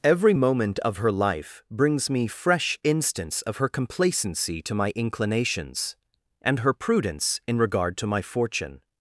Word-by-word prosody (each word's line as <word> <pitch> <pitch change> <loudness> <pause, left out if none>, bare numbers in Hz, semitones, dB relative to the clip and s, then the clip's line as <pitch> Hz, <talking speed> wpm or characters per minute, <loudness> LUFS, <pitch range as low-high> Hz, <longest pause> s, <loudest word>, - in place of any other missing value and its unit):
Every 175 +9 +6
moment 125 - +2
of 105 -4 -2
her 115 +1 +3
life 100 -6 -2
brings 140 +5 +2
me 125 -4 0
fresh 180 +6 +1
instance 150 - +1
of 110 -2 -6
her 135 - +1
complacency 120 - -1
to - - -5
my 105 0 0
inclinations, 110 - -2 0.4
and 130 0 +1
her 135 +2 +3
prudence 190 - 0
in 120 0 0
regard 90 -6 +1
to - - -3
my 105 -1 0
fortune. 95 - -3
115 Hz, 155 wpm, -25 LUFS, 100-135 Hz, 0.4 s, Every